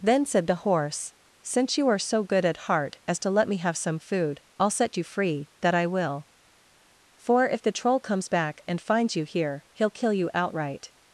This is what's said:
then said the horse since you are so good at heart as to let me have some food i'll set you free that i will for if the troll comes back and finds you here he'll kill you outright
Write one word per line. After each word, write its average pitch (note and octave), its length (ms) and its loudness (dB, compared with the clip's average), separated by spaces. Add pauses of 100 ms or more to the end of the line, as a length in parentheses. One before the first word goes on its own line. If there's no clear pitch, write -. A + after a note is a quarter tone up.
then B3+ 220 4
said F3+ 220 2
the F3 180 -2
horse D#3 480 0 (300)
since - 340 0
you C#4+ 100 2
are G#3 120 4
so A3 240 0
good F#3+ 200 2
at E3 220 -2
heart D#3 420 0
as F3 120 -2
to G3+ 100 -2
let G3+ 180 2
me G3+ 100 -2
have E3+ 200 -2
some D#3+ 220 -4
food D#3+ 420 -2 (180)
i'll G3+ 120 2
set - 260 0
you F3 60 -2
free D#3+ 460 -2 (120)
that F3 140 2
i F3 100 2
will E3 420 -2 (880)
for B3 320 2
if - 140 -2
the G#3+ 100 2
troll B3 280 0
comes G3 280 -2
back D#3+ 400 -2
and F3 140 -4
finds A3+ 380 0
you D#3 80 -2
here D3+ 480 -4
he'll G#3+ 160 0
kill A3 240 0
you F3+ 200 0
outright D#3 600 -4 (200)